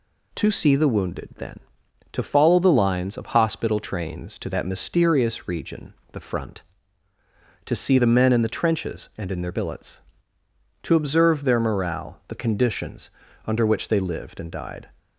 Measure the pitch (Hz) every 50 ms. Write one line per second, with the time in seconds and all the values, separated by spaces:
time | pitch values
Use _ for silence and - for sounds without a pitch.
0 | _ _ _ _ _ _ _ - - 214 202 - - 151 139 139 156 143 113 104
1 | 95 90 85 - - - - - - 50 - - - _ _ _ _ _ _ _
2 | _ _ - - 117 - - 143 147 165 180 180 175 190 156 117 98 95 92 90
3 | 90 98 - - - - - 120 110 107 - - - 107 107 107 - - 104 87
4 | 85 78 78 73 67 - - - - - 92 92 - 92 95 - - - - 170
5 | 170 170 160 139 120 113 - - - - 87 82 - - 67 - - - - _
6 | _ _ - 98 - - - 80 69 - - - _ _ _ _ _ _ _ _
7 | _ _ _ _ _ _ _ _ _ _ _ _ _ - 120 - - - 135 123
8 | 120 117 117 123 127 131 127 120 113 110 - - - 165 165 - - - - -
9 | - - _ - 104 92 95 87 87 90 90 113 101 82 78 - - - - -
10 | _ _ _ _ _ _ _ _ _ _ _ _ _ _ _ _ - - 165 160
11 | 151 139 147 165 165 165 160 143 143 135 123 117 117 113 107 98 92 87 82 80
12 | 80 - - - _ - 110 - - 117 107 101 127 117 - - - - 104 107
13 | - - _ _ - _ - _ - - 110 107 117 107 110 - - - 110 101
14 | 95 87 85 65 - - - - 85 82 85 80 65 50 50 50 - - _ _
15 | _ _ _